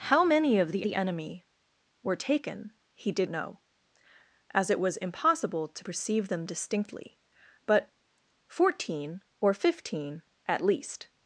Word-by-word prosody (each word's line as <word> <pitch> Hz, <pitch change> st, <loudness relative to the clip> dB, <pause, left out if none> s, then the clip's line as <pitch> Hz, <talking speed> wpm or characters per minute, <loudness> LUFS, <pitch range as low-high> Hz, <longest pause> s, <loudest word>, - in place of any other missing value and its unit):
How 290 Hz, +6 st, +7 dB
many 305 Hz, -8 st, +5 dB
of 175 Hz, -4 st, +3 dB
the 195 Hz, +3 st, -1 dB
the 210 Hz, -3 st, -1 dB
enemy 180 Hz, -2 st, -3 dB, 0.6 s
were -, -, 0 dB
taken 275 Hz, -6 st, -2 dB, 0.2 s
he 200 Hz, -, -3 dB
did 190 Hz, -1 st, +1 dB
know, -, -, -6 dB, 1.0 s
as 195 Hz, 0 st, +3 dB
it -, -, +3 dB
was 185 Hz, -1 st, 0 dB
impossible 185 Hz, -, +1 dB
to 155 Hz, -, -13 dB
perceive 205 Hz, +4 st, -2 dB
them 180 Hz, -4 st, -3 dB
distinctly, 205 Hz, +5 st, -5 dB, 0.5 s
but -, -, +4 dB, 0.6 s
fourteen 180 Hz, -, 0 dB, 0.2 s
or 200 Hz, -1 st, +5 dB
fifteen 160 Hz, -, -2 dB, 0.3 s
at -, -, +2 dB
least. -, -, 0 dB
195 Hz, 135 wpm, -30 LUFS, 175-230 Hz, 1.0 s, How